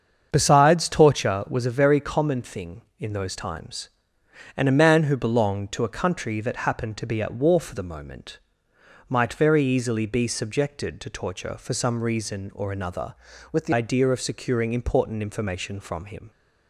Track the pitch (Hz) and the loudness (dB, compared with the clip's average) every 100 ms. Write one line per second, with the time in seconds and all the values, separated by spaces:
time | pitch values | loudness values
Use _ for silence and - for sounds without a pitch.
0 | _ _ _ 147 - 143 147 175 - - | _ _ _ 0 6 8 8 6 0 8
1 | 151 - 110 98 104 127 123 120 143 147 | 8 8 -2 -2 -2 -2 -2 4 4 4
2 | - - 151 127 - 107 85 87 _ _ | 2 -2 0 -2 -6 -12 -12 -14 _ _
3 | 107 101 95 - 101 80 - - - _ | -6 -4 -6 -6 -8 -8 -10 -14 -14 _
4 | _ _ _ - - - 135 135 160 160 | _ _ _ -20 -16 -2 2 6 6 6
5 | 147 135 117 117 104 98 101 - 117 - | 4 0 2 2 2 -2 -6 -4 -4 -2
6 | 180 - 117 107 117 - - - 113 104 | -2 -2 -6 -4 -4 -4 -4 -4 -8 -8
7 | 113 110 104 117 151 175 - 110 87 78 | -6 -4 -4 0 2 2 0 -10 -10 -10
8 | 71 62 - - _ _ _ _ _ - | -12 -16 -18 -20 _ _ _ _ _ -20
9 | _ 123 117 - 156 156 131 127 123 110 | _ 0 0 2 4 4 4 0 0 -2
10 | 107 120 120 - 110 143 143 - 92 76 | -2 -2 -2 -4 -4 -2 -4 -4 -8 -8
11 | 107 - 95 92 - 92 - 123 123 117 | -12 -8 -8 -6 -10 -10 -6 -2 -2 -2
12 | 117 113 104 101 98 - 101 98 90 - | -2 -2 -4 -8 -10 -8 -6 -4 -6 -6
13 | 60 - - - - 160 - 120 113 127 | -10 -12 -20 -20 -4 -4 0 -2 0 2
14 | 131 127 - - - 120 113 120 - 135 | 2 0 -4 -6 -2 0 0 -2 2 0
15 | - 110 104 - 104 90 - 98 - 87 | 0 -4 -6 -4 -4 -6 -8 -10 -8 -10
16 | 98 101 107 _ _ _ | -10 -14 -16 _ _ _